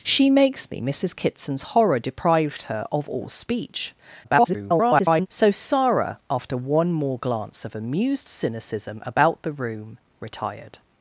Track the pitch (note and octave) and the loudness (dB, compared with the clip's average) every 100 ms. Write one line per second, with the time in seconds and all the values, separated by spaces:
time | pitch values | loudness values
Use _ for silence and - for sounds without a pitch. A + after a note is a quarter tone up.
0 | - - C4+ C4+ C4+ C4+ - - B2 C#3 | 2 4 6 6 4 0 -10 -6 -4 -2
1 | F#3 - - - - C3+ - A#3 G#3+ B2+ | -4 -2 -4 -4 -6 -6 2 4 4 2
2 | C3+ - F3 D#3+ D3+ - - G#2+ - D3+ | -2 -2 2 2 2 -6 -6 -6 -2 -4
3 | D3 C3 - - - A#3+ - - - _ | -4 -6 -6 -8 -4 -4 -4 -8 -10 _
4 | - - - C#3+ - - G2+ E3 A#3+ - | -20 -20 0 4 4 0 0 2 4 4
5 | F3+ E3 F#3 - G#3+ G3+ - C#4 C4 E3 | 4 2 2 2 4 4 2 2 2 2
6 | F#2+ - _ B2+ - B2+ B2+ D#3 E3+ D#3+ | 0 -6 _ -6 -2 -6 0 2 2 0
7 | C#3 B2+ B2+ A2+ G#2 - A2 A2 A2+ D3+ | -2 -2 -2 -4 -4 -8 -8 -6 -4 0
8 | B3+ C#4 - - C3 A2+ - G#2+ - G#2+ | 0 -2 -4 -4 -4 -4 -6 -6 -8 -10
9 | A#2+ C#3 D#3 - E3 D3 A#2+ A2 G#2+ A#2 | -4 2 2 2 -8 -6 -6 -6 -12 -16
10 | _ _ A2 - G#2 G#2 G2+ - _ _ | _ _ -14 -8 -8 -8 -16 -20 _ _